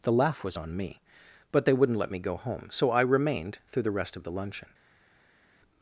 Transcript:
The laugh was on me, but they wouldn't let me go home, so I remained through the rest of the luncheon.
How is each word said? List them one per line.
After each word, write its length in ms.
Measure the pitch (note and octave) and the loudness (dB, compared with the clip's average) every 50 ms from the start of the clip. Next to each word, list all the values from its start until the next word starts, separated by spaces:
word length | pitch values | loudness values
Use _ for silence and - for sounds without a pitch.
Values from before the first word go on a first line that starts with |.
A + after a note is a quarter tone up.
| - | 2
The 80 | B2 | 4
laugh 320 | A#2 A#2+ C3+ D#3+ C#3+ - - | 4 4 4 2 0 -4 -6
was 140 | F#2+ - | -6 -6
on 220 | F#2+ D#2+ D#2+ E2 | -6 -8 -6 -6
me, 240 | F#2+ G2 D#2+ - _ _ _ _ - - - - - _ _ | -6 -6 -8 -10 _ _ _ _ -20 -20 -20 -20 -20 _ _
but 140 | - C#3+ A#2+ | 0 2 4
they 80 | C#3+ C3+ | 4 6
wouldn't 260 | B2+ C#3 B2 A#2 G#2 | 6 4 4 4 -2
let 120 | - - | -2 -4
me 80 | F#2+ F2+ | -6 -6
go 180 | F#2 G2 F2 | -4 -4 -4
home, 320 | F2 - B2 G2+ D#2 - - | -4 -6 -6 -8 -6 -8 -8
so 200 | - - D3+ B2+ | -2 0 0 2
I 100 | A2+ A#2+ | 4 2
remained 580 | C3 B2+ C3+ C3+ C#3+ D#3 C3 D#2+ D#2+ F#2 - - _ _ | 4 4 4 4 4 0 -2 -4 -6 -8 -12 -12 _ _
through 120 | - C3 G#2+ | -4 -2 -2
the 140 | A2 G2 G2 | -2 -2 -2
rest 180 | F2 - - | -4 -6 -8
of 80 | F#2+ E2 | -10 -10
the 80 | E2 | -8
luncheon. 360 | F2 F#2+ G2 G2+ - - - - _ _ _ _ _ _ _ _ _ _ _ _ _ _ _ _ _ _ _ _ _ _ | -8 -6 -8 -8 -10 -12 -16 -18 _ _ _ _ _ _ _ _ _ _ _ _ _ _ _ _ _ _ _ _ _ _